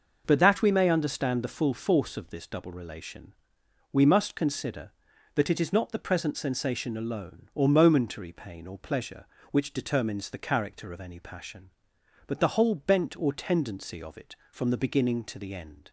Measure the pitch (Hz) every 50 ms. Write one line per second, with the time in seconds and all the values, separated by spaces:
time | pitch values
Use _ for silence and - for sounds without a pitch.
0 | _ _ _ _ _ - 151 131 170 196 196 - - 208 196 190 190 175 165 160
1 | 147 147 - - 151 127 123 123 113 - - - 160 143 123 - - - 185 147
2 | 113 - - 110 85 - - 82 - _ - 92 - 90 87 90 87 82 80 82
3 | 80 - - - - 101 _ _ _ _ _ _ _ _ _ _ _ _ - 139
4 | 139 143 175 208 196 - - - 170 147 - - - 123 98 78 78 95 _ _
5 | _ _ _ _ _ _ _ - 147 - 165 - 170 139 - 220 226 - - 165
6 | - - 185 170 - 151 - - - 139 131 - - 135 123 - - 127 110 110
7 | 113 113 113 104 92 85 85 85 - _ _ - 139 139 143 151 165 170 156 139
8 | 120 104 - - 95 87 - - - 101 87 82 80 92 98 - - - 143 131
9 | - - - - - _ _ _ - - - 143 139 - _ 131 120 - 151 135
10 | 117 110 104 101 - - - - - - 143 120 104 98 - - - 95 87 90
11 | 95 90 87 87 - - - 85 - - - 95 92 90 _ _ _ _ _ _
12 | _ _ _ _ - - 147 - 170 151 - - 233 233 208 139 _ - 196 185
13 | 175 - - - - 143 139 - - - 180 175 139 117 98 98 - - - 82
14 | 80 80 - - - _ - _ _ _ _ - 127 120 123 101 135 131 - 143
15 | 123 123 120 120 110 - - 107 101 95 98 90 80 76 73 - - -